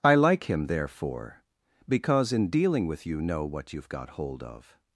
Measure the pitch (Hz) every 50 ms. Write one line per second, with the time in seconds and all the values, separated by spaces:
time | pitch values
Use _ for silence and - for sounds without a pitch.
0 | - 143 147 147 147 165 185 185 - - 95 78 76 71 85 78 73 71 - -
1 | 80 71 64 60 55 55 - _ _ _ _ _ _ _ _ _ _ - 131 120
2 | - - 139 135 131 113 123 117 107 87 - 156 185 190 165 131 92 80 78 -
3 | - 82 78 76 78 85 85 78 76 73 71 73 69 - - 73 - _ - 67
4 | 64 - - - 76 69 67 64 62 58 57 55 - _ _ _ _ _ _